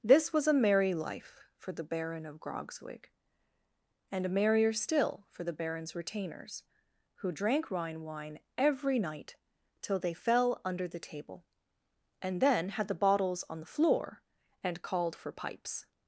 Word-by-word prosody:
'This 285 +9 +8
was 310 -1 +3
a 305 - +7
merry 200 -8 +5
life 160 -1 -7
for 185 - -8
the 165 - -6
Baron 165 0 -4
of 155 0 -12
Grogzwig, - - -9 1.0
and 190 -1 -2
a - - 0
merrier 220 +3 +5
still 220 -1 +1
for - - -9
the 170 0 -3
baron's 160 0 -5
retainers, 185 +3 -6 0.5
who 185 -4 -3
drank 225 - +1
Rhine 165 -4 -4
wine 150 -1 -9 0.2
every 275 -1 +3
night 155 -9 -4 0.5
till 195 -2 0
they 175 -1 -2
fell 245 +6 +3
under 185 -1 -2
the 170 0 -9
table, 145 - -11 0.7
and 185 -1 -3
then 245 -10 +5
had 210 0 -2
the 200 - -1
bottles 195 -1 +3
on 160 0 -8
the 160 - -11
floor, 310 - +2 0.4
and 180 -2 -2
called 175 -3 -1
for - - -9
pipes. - - -6
185 Hz, 155 wpm, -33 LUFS, 165-220 Hz, 1.0 s, This